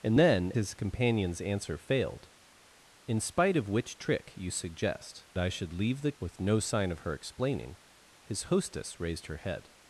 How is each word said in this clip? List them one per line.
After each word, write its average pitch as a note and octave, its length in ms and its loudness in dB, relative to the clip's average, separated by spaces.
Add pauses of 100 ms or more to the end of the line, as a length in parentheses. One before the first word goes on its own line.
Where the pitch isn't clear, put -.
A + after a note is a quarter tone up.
And A2+ 160 6
then G2+ 360 6
his A2 200 0
companion's G#2 640 2
answer G2 380 -2
failed: - 520 -2 (760)
"In A2+ 140 0
spite F3+ 360 2
of G#2 140 0
which G#2+ 300 -2
trick - 360 -2
you F#2 140 -6
suggest - 760 -6 (120)
I F2+ 120 2
should F2 220 -6
leave A2 280 0
the C#3+ 200 0
with - 220 -6
no G#2 180 4
sign G#2 320 0
of E2 100 -6
her E2 120 -4
explaining,?" D2 640 -4 (460)
His - 200 -6
hostess - 560 -2
raised E2+ 280 -4
her D#2 100 -8
head. - 340 -8 (180)